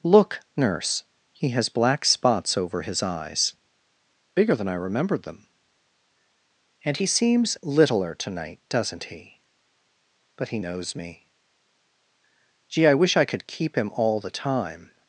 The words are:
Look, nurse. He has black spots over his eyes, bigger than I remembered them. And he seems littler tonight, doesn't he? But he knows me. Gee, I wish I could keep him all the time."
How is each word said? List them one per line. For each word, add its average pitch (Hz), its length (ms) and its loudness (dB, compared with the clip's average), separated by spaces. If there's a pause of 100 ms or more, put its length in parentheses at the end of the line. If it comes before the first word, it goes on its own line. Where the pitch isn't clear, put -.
Look, 190 360 6 (160)
nurse. 101 480 -2 (280)
He - 180 -4
has 117 200 -2
black 123 340 0
spots - 540 2
over 90 240 -4
his 87 200 -6
eyes, 78 520 -4 (800)
bigger 202 220 2
than 101 120 -4
I 92 60 -4
remembered 107 500 -2
them. 82 240 -14 (1400)
And 143 140 -2
he 190 120 -2
seems 240 560 2
littler 131 520 2
tonight, 87 440 -10 (100)
doesn't 104 360 -4
he? 82 360 -20 (960)
But 127 140 -6
he 117 100 -6
knows 90 380 -8
me. 85 320 -14 (1400)
Gee, 160 180 4
I 143 80 8
wish 175 200 2
I 156 100 4
could - 220 -6
keep - 300 -4
him 104 180 -2
all 110 260 0
the 92 100 -10
time." 87 600 -6 (180)